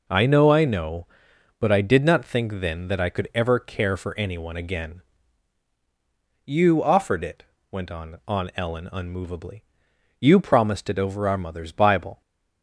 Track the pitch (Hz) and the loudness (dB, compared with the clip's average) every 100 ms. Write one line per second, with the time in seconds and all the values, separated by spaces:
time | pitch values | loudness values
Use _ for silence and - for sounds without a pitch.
0 | _ 95 123 147 151 151 156 98 78 85 | _ 0 4 6 6 4 2 0 -4 -8
1 | - _ _ _ _ _ 110 101 101 131 | -12 _ _ _ _ _ 0 2 4 4
2 | 147 170 - 123 113 101 90 80 90 95 | 4 0 0 -4 -4 -4 -4 -4 -4 -2
3 | 90 - 98 117 117 123 - - 101 95 | -2 -4 -4 -2 0 0 -2 -2 -2 -2
4 | 101 - 101 87 82 85 87 90 80 87 | -6 -6 -6 -6 -8 -10 -6 -6 -8 -14
5 | _ _ _ _ _ _ _ _ _ _ | _ _ _ _ _ _ _ _ _ _
6 | _ _ _ _ - 147 175 160 139 180 | _ _ _ _ -6 2 4 4 2 0
7 | - 92 80 - _ _ _ 95 90 85 | 0 -4 -4 -12 _ _ _ -10 -8 -10
8 | 80 82 - 101 90 - 87 82 90 95 | -12 -16 -4 -4 -4 -6 -6 -6 -8 -10
9 | 87 90 90 87 87 107 _ _ _ _ | -8 -8 -8 -10 -12 -16 _ _ _ _
10 | _ _ 127 190 - 127 107 101 - 95 | _ _ 6 6 6 2 2 -2 -4 -2
11 | 98 101 101 98 85 82 82 - 104 95 | -4 -2 -2 -2 -6 -10 -12 2 4 4
12 | 95 - _ _ _ _ | -2 -18 _ _ _ _